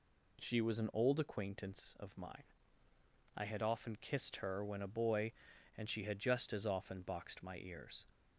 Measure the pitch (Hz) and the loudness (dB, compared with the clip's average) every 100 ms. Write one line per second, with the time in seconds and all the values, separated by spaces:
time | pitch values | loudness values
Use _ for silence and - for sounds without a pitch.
0 | _ _ _ - - 120 113 110 107 - | _ _ _ -10 2 4 4 4 2 6
1 | 123 143 147 - 98 98 95 95 - - | 6 6 2 -2 -2 -2 -6 -6 -10 -8
2 | 101 - 90 - - - _ - - - | -10 -8 -8 -10 -16 -20 _ -20 -20 -20
3 | - _ - - 104 107 110 113 117 107 | -20 _ -14 -6 -4 0 2 0 -2 -8
4 | - 139 - - 98 95 104 101 98 113 | -2 -2 -2 -4 -2 -2 -2 -2 -2 2
5 | 117 107 110 - - - - - 110 117 | 4 4 2 -4 -20 -20 -16 -6 -4 -2
6 | 98 101 123 123 - 107 104 95 - 95 | -2 0 4 2 2 0 2 2 0 -6
7 | 92 87 - - 90 92 95 82 60 - | -2 -4 -4 -8 -8 -8 -8 -10 -8 -10
8 | - _ _ | -12 _ _